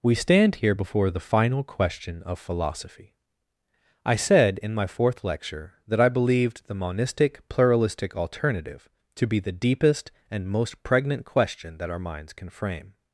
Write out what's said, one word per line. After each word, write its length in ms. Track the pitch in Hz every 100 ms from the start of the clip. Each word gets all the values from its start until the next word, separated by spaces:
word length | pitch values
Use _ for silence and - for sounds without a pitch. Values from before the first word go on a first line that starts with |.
We 120 | 120
stand 400 | 117 - 185 214
here 180 | - 107
before 380 | 101 92 104 95
the 100 | 90
final 420 | - 110 113 135
question 600 | 139 - 95 - - 85
of 180 | 90 87
philosophy. 760 | - 87 78 - - - 92 _ _ _ _ _ _ _ _ _ -
I 100 | 120
said 420 | - 196 107 98
in 140 | 107
my 120 | 110 95
fourth 400 | - 120 123 95
lecture 480 | 80 - 76 80 _ -
that 140 | 110
I 80 | 123
believed 580 | 123 123 123 120 - _
the 80 |
monistic 720 | 101 90 92 131 - 147 - _
pluralistic 680 | - 123 120 110 - 98 -
alternative 720 | 87 - 147 90 76 73 _ _ _ -
to 100 | 117
be 140 | 107
the 120 | 95
deepest 580 | 90 123 127 151 147 - _ _
and 180 | 107 92
most 340 | 104 117 -
pregnant 420 | - 127 139 135 -
question 500 | - 107 - 82 80
that 120 | 87
our 80 | 87
minds 340 | 87 78 78
can 160 | - 90
frame. 460 | - 104 85 95 _ _